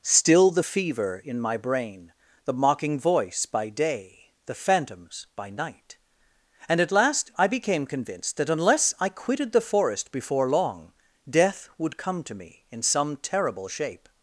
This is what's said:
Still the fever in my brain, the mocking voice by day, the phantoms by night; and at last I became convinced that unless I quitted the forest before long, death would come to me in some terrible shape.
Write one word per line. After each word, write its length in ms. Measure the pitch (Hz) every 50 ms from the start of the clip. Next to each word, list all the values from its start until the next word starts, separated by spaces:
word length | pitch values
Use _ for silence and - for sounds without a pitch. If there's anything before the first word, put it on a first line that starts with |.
| -
Still 480 | - - - - 175 160 180 190 190
the 120 | 170 180
fever 560 | - - - 196 190 165 131 117 104 95 90
in 220 | 95 - 147 120 120
my 180 | 117 113 113
brain, 560 | 110 107 127 131 131 120 107 98 92 85 85 _ _ _ _ _ _ _
the 80 | - 127
mocking 460 | 127 139 139 143 - 156 151 151 135
voice 460 | - 165 180 151 104 90 - - -
by 240 | _ - 110 107 110
day, 640 | 107 127 151 160 143 107 95 92 - _ _ _ _ _ _
the 100 | - 123
phantoms 720 | - - - 190 180 143 - 101 90 87 82 - - - _ _
by 140 | - 101 101
night; 480 | 101 135 160 156 101 _ _ _ - _ _ _ _ _ _ _ _ _ _ _ _ _ -
and 140 | - 165 170
at 100 | 175 165
last 400 | 196 202 233 285 294 - - - _
I 100 | - 185
became 380 | 196 233 254 - 208 190 151 139
convinced 520 | - 147 135 117 - 92 90 - - -
that 120 | - 147 147
unless 440 | 160 156 165 202 220 202 - - - -
I 100 | 185 196
quitted 440 | - - - - 262 277 285 226 -
the 80 | 226
forest 500 | 220 - - 208 185 123 104 - - -
before 380 | - 131 - - 143 135 131 127
long, 440 | 143 170 185 135 98 85 78 - _ _ _ _ _ _ _ 139
death 400 | 127 160 180 196 190 - - - _
would 200 | - 160 160 -
come 260 | - - 185 185 175 143
to 100 | - 110
me 300 | 98 87 82 - _ _ _
in 120 | 123 117 113
some 340 | - - 143 147 147 147
terrible 500 | - - - - 196 190 135 101 95 95
shape. 420 | 92 - - 151 127 90 - _ _ _ _